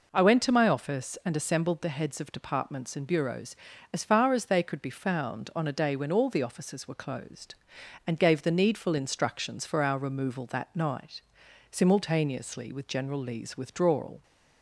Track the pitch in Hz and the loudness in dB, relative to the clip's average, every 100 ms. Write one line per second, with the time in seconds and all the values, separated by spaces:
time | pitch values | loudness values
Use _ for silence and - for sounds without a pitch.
0 | _ 185 185 247 - 247 226 135 - 139 | _ 4 6 6 6 6 6 4 0 -6
1 | - - 190 151 - 165 165 170 170 139 | -6 -6 -2 -2 2 2 2 0 -4 -2
2 | 156 - 147 - - 135 - 143 123 151 | -4 -4 -10 -10 -4 -2 -2 -8 -8 -8
3 | 139 175 131 117 - - - - - 165 | -2 0 0 -4 -10 -16 -20 -20 -10 -8
4 | - 214 262 254 - 185 175 147 135 - | 2 4 4 2 2 0 0 -6 -8 -4
5 | 196 170 127 113 - 165 156 139 151 139 | -2 -2 -2 -6 -8 -4 -2 0 0 0
6 | 143 196 269 170 120 - - 139 - - | 0 2 2 0 -2 -6 -12 -12 -12 -10
7 | - 123 - - - - _ - - - | -8 -8 -10 -18 -18 -20 _ -20 -18 -8
8 | - 165 175 156 170 170 202 220 - 156 | -4 4 6 6 2 4 4 2 -2 -2
9 | 135 - 117 - - 196 - 160 139 139 | -2 -2 -2 -2 -10 -8 -4 0 0 0
10 | 139 135 135 127 123 127 - 165 156 123 | -2 -2 -4 -4 -6 -6 -4 -2 -2 -2
11 | - - _ _ - - _ - 180 202 | -10 -20 _ _ -20 -20 _ 2 6 6
12 | - 160 147 127 120 - 117 131 - 131 | 4 0 2 -2 -8 -10 -8 -10 -6 -4
13 | 135 143 123 113 - - 131 - 175 143 | -4 -6 -6 -8 -8 -10 -10 2 2 2
14 | - - _ _ _ _ | -2 -14 _ _ _ _